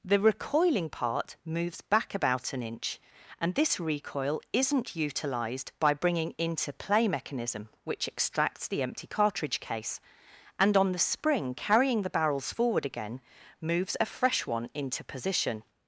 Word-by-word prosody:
The 200 0 +4
recoiling 220 - +3
part 120 -4 -3
moves 170 +1 -3
back 215 0 +1
about 130 -9 +1
an 125 -2 -3
inch, 115 0 -5 0.4
and 170 +2 0
this 300 -4 +3
recoil 145 -2 -2
isn't 265 -5 +2
utilised 135 -5 -3
by 150 -1 +5
bringing 165 +1 0
into 165 -3 -1
play 215 +8 +2
mechanism 120 - -4
which - - -2
extracts - - 0
the - - -2
empty - - -4
cartridge 210 -8 +1
case, 110 -1 -5 0.6
and 200 +2 +5
on 195 -1 +5
the 180 - -3
spring 230 - +2
carrying 225 - +4
the 185 - -3
barrels 145 -6 0
forward 235 -8 +1
again 120 -2 -6 0.4
moves 170 +4 0
a - - +4
fresh 255 +3 +1
one 115 0 -2
into 135 -3 -3
position. 130 - -1
165 Hz, 145 wpm, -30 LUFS, 135-205 Hz, 0.6 s, by